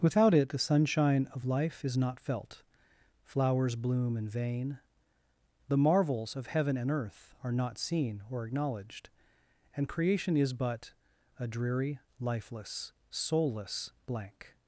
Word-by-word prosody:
Without 215 +6 +7
it 140 -4 +7
the 140 - -3
sunshine 145 -2 +4
of 130 -2 -8
life 140 +5 -1
is 130 -2 0
not 125 -1 +1
felt, - - -6 0.6
flowers 130 -2 +1
bloom 125 0 0
in 110 -1 -4
vain, 120 +4 -3 0.9
the 140 - +3
marvels 140 - +4
of 130 -3 -6
heaven 145 -3 +1
and 125 +3 -1
earth 140 -9 -4
are 125 - -2
not 125 -3 -1
seen 125 -12 -2
or 120 -3 -4
acknowledged, 120 -5 -5 0.7
and 140 -1 -1
creation 175 -1 +2
is 140 -2 +3
but 120 -1 -4 0.5
a 120 - -4
dreary, 125 +4 -2 0.2
lifeless, 115 -4 -5 0.2
soulless 135 - -1 0.2
blank. 110 -6 -8
130 Hz, 135 wpm, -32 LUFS, 120-145 Hz, 0.9 s, Without